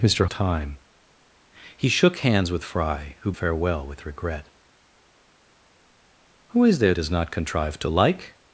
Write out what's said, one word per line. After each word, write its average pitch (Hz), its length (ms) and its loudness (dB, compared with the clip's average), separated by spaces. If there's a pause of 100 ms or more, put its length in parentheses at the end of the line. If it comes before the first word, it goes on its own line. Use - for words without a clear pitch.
Mister 101 260 4
Time. 78 500 -2 (1000)
He 135 120 -2
shook 180 300 2
hands 98 340 2
with 85 100 -4
Fry, 73 600 -4
who 98 100 -2
farewell 82 540 -2
with 71 200 -12
regret. 76 420 -8 (2000)
Who 240 140 4
is 202 160 4
there 95 140 4
does 82 180 0
not 85 220 0
contrive 78 480 -4
to - 100 -4
like? 110 460 2 (180)